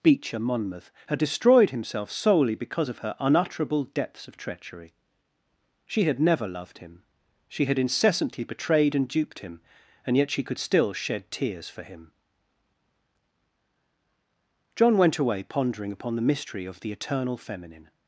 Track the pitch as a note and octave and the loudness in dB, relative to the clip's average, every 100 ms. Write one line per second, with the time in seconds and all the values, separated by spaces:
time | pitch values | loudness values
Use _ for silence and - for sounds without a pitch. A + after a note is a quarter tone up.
0 | E3 C#3 - A2+ A#2+ A#2+ G2+ F2+ - _ | 6 4 0 -6 -4 -4 -4 -8 -16 _
1 | - C#3+ D3+ - A#3 B3+ F#3+ A#2+ A2 G#2+ | -6 -4 -2 2 6 6 6 0 -6 -6
2 | G#2 - A3 F3+ B2+ A2 - - C#3 A#2 | -6 -2 2 4 2 0 -6 -4 -4 -4
3 | G#2+ - C3+ D#3 F3+ - D3+ D3+ C3 - | -8 -2 4 4 2 -4 -2 -2 -2 -4
4 | A#2+ - - - - F2 - F2 E2 _ | -6 -10 -20 -12 -10 -10 -12 -16 -18 _
5 | _ _ _ _ _ _ _ _ _ A3+ | _ _ _ _ _ _ _ _ _ 0
6 | E3 B2 D#3+ E3 G2+ F2+ F2+ - F2 E2+ | 2 4 2 2 -2 -8 -12 -16 -18 -18
7 | _ _ _ _ _ - C#3 C3 B2+ - | _ _ _ _ _ -4 0 0 0 2
8 | A3 E3+ C3+ - A#2 - - D#3 D3 C#3+ | 2 2 -4 -4 -10 -8 0 2 4 0
9 | B2+ D#3+ D3 - F#2+ E2+ _ _ _ _ | 0 -2 -4 -8 -14 -14 _ _ _ _
10 | - B2+ C#3+ - B2+ B2 - F3+ A2 F#2+ | 0 2 2 -2 -6 -8 2 2 2 -2
11 | - G#2+ - - C3 F2+ - - F2+ F2 | -6 -6 -6 -6 -4 -4 -12 -14 -14 -16
12 | E2 _ _ _ _ _ _ _ _ _ | -18 _ _ _ _ _ _ _ _ _
13 | _ _ _ _ _ _ _ _ _ _ | _ _ _ _ _ _ _ _ _ _
14 | _ _ _ _ _ _ _ - A#3 G#3 | _ _ _ _ _ _ _ 4 4 8
15 | F3 D3+ B2+ G2+ G2 C#3 B2+ A2 G2+ G2+ | 4 4 0 -2 -4 0 0 -2 -6 -6
16 | A#2+ A#2 A#2+ C#3 - G2+ F#2 F2+ G#2+ G#2 | -4 0 0 0 -4 -8 -8 -8 -10 -8
17 | - C#3 B2+ A#2+ - F#2+ E2+ D#2+ D#2 _ | -6 -4 -4 -6 -8 -12 -12 -18 -20 _